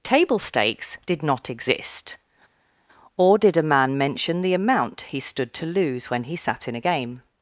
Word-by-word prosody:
"Table 290 +9 +3
stakes" 465 - 0
did 175 -4 -2
not 135 -4 -2
exist, 120 - -2 1.0
or 185 +3 +6
did 205 -6 +4
a 155 -2 +2
man 135 -1 +3
mention 140 +5 -1
the 185 0 +1
amount 220 +9 +1
he 140 - -5
stood 130 -2 -3
to 165 - -6
lose 160 -8 -2
when 120 0 -2
he 170 +7 -7
sat - - -3
in 125 -2 -7
a 120 - -7
game. 125 -6 -3
155 Hz, 180 wpm, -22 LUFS, 130-185 Hz, 1.0 s, or